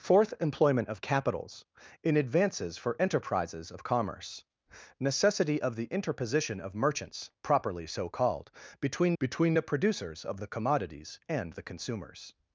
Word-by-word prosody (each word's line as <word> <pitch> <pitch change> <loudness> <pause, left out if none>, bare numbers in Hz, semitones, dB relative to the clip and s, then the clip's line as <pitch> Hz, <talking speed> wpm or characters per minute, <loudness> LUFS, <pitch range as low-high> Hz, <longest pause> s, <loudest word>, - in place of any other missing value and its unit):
Fourth 210 +4 +6
employment 145 -7 +3
of 105 -3 -7
capitals, 135 -1 -1 0.4
in 160 -2 +4
advances 150 - +2
for 120 +8 -3
enterprises 150 - 0
of - - -14
commerce. - - -2 0.6
Necessity 150 +4 +3
of 130 -2 -1
the 115 +1 -4
interposition 155 - -1
of 95 0 -9
merchants, 140 +8 -1
properly 85 -2 +1
so 80 - -5
called, - - 0 0.3
between 175 +6 +2
between 160 +4 +2
the 160 - +5
producers 150 - -1
of 95 - -6
the 105 - -7
commodities 105 - -2
and - - -3
the - - -12
consumers. - - -9
140 Hz, 140 wpm, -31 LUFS, 110-165 Hz, 0.6 s, Fourth